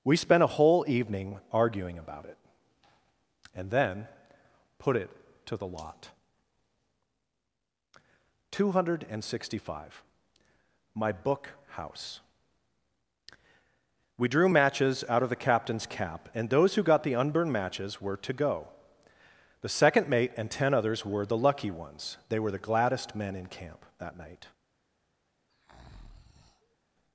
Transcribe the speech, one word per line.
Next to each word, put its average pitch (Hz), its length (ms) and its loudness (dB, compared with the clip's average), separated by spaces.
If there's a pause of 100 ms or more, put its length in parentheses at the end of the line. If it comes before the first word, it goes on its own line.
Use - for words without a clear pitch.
We 143 140 4
spent 170 240 6
a 151 60 6
whole 156 400 6
evening 101 520 -2 (140)
arguing 101 460 0
about 76 260 -14
it, - 120 -16 (1160)
and 92 160 -10
then 110 380 0 (720)
put 131 180 2
it - 140 -4 (340)
to 113 120 -6
the 98 100 -8
lot. 82 420 -14 (2500)
Two 202 220 0
hundred 170 340 0 (160)
sixty - 440 -6
five 76 360 -12 (920)
MY 107 160 0
BOOK 135 400 -2 (160)
HOUSE - 520 -12 (2000)
We 120 100 2
drew 156 220 4
matches 139 640 4
out 120 120 4
of 127 80 0
the 120 60 0
Captain's 117 500 0
cap, 85 480 -8
and 113 160 -4
those 165 260 4
who 208 80 2
got 156 200 4
the 139 100 -2
unburned 147 380 0
matches 101 480 -6
were 98 180 -4
to - 160 -8
go. 123 340 -2 (920)
The 110 80 -8
second 156 380 4
mate 123 300 2
and 107 120 -6
ten 139 240 0
others 110 300 0
were 101 220 -2
the 110 120 0
lucky 123 320 2
ones. 78 460 -12 (140)
They 110 100 -2
were 107 120 -2
the 98 60 -6
gladdest 120 580 0
men 101 200 -6
in 90 120 -12
camp - 360 -16 (140)
that 82 200 -12
night. 82 300 -20 (2750)